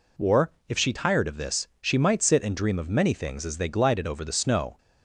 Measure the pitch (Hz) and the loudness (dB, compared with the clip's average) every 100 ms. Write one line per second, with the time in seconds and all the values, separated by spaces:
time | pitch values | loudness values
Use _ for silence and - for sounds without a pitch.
0 | _ - 98 113 165 _ _ 123 135 - | _ -4 2 4 2 _ _ -2 -2 0
1 | 175 190 78 73 69 - - _ - 135 | 0 2 0 -4 -6 -6 -8 _ -2 2
2 | 156 220 - 151 104 95 107 92 80 113 | 2 2 4 2 2 -2 0 0 0 0
3 | 190 - 76 69 82 80 85 95 131 104 | 0 0 -6 -6 -8 -4 -4 2 2 2
4 | 82 73 80 - - 110 65 - _ _ | -2 -6 -4 -2 0 0 -2 -10 _ _